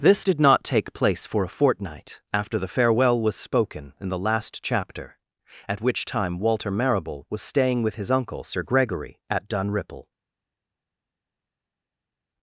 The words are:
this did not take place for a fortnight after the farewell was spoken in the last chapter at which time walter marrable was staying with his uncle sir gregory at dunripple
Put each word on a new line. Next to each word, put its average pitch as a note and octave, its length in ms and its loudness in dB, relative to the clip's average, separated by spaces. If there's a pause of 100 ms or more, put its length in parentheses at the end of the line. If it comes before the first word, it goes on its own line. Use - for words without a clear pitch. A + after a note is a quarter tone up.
this G3 240 6
did E3 160 2
not C#3+ 240 6
take - 300 0
place G#2 320 2
for G#2 180 0
a F2+ 60 -2
fortnight G2 720 -2 (100)
after G#2 260 -2
the F2+ 120 -2
farewell B2 500 2
was A2 160 0
spoken D#2 640 -2
in G2 80 -8
the F#2 100 -2
last A2 460 -2
chapter F#2 540 -4 (500)
at G2+ 140 -6
which A#2+ 240 -2
time F2+ 340 -2
walter G#2+ 320 0
marrable F#2+ 580 -2
was G#2+ 120 -4
staying B2+ 420 0
with A2 120 0
his G2+ 140 -6
uncle A#2+ 360 -2
sir - 180 -4
gregory F#2+ 560 -2 (100)
at G2+ 200 -2
dunripple G2 560 -4 (2500)